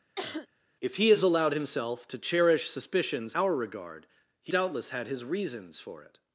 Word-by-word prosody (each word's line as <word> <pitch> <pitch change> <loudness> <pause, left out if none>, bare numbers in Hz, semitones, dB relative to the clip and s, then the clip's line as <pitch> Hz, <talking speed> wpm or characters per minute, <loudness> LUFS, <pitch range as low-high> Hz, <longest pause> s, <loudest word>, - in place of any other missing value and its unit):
"If 375 0 -4
he 220 +2 +5
has 210 -2 +8
allowed 165 -4 +4
himself 120 -5 -3
to 130 - -8
cherish 170 +4 +3
suspicions 135 -5 -2
our 190 -3 +2
regard, 85 -9 -8 0.3
he - - -10
doubtless 185 0 -1
had 125 -2 -6
his 135 -3 -6
reasons 120 - -6
for - - -14
it." - - -27
145 Hz, 160 wpm, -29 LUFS, 120-185 Hz, 0.3 s, has